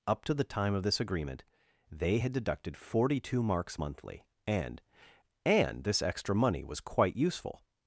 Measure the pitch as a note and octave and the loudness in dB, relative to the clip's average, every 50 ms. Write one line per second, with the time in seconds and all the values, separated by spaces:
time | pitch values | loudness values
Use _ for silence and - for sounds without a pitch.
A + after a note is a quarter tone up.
0 | _ - A2 - - - D#3 C#3+ C3 _ - A2 G2+ G2+ G2+ G2 F#2 G#2 - - | _ 0 -2 0 0 -2 0 0 0 _ 0 0 0 2 2 2 2 0 0 0
1 | A#2+ G2 G2 E2 D2+ C#2 C2 B1 - _ _ _ _ _ _ _ _ _ - D2+ | -2 -2 -2 -2 -2 -4 -8 -10 -14 _ _ _ _ _ _ _ _ _ -6 -2
2 | E2 F2 G2+ B2 B2 B2+ B2+ C3+ G#2 - D2+ - - E2+ C#2+ - - - - A2+ | 0 2 2 2 0 0 -2 -2 -2 -2 -4 -2 -6 -10 -10 -10 -12 0 2 4
3 | A#2+ C3+ D3+ B2+ - - C3 B2 A#2 A2 F#2+ F2 F2 - - - D2+ D2 D2 - | 4 4 2 -2 -2 -2 -2 0 2 2 2 0 0 -4 -4 -4 -4 -4 -6 -8
4 | - G1+ G1+ - - _ _ _ _ - G#2+ F#2+ C#2+ B1 A#1+ - _ _ _ - | -12 -14 -14 -14 -16 _ _ _ _ -2 -2 0 -2 -4 -8 -12 _ _ _ -20
5 | - - - _ _ _ _ _ _ E3 G#3 G#3+ - B1+ A1+ B1+ C#2 G2+ G2+ - | -20 -20 -20 _ _ _ _ _ _ 2 4 4 4 2 -2 -4 -2 -2 0 0
6 | - F2+ - - - - G2+ G#2+ B2+ B2 F2+ C2 C2 C#2 - - - - - - | 0 -2 -4 -4 -2 0 2 4 4 2 2 0 -4 -8 -10 -10 -10 -2 2 4
7 | G#2 F#2+ - A2 D3+ F3+ - - - - - - _ _ _ _ _ | 4 4 4 0 0 0 0 -4 -8 -10 -10 -10 _ _ _ _ _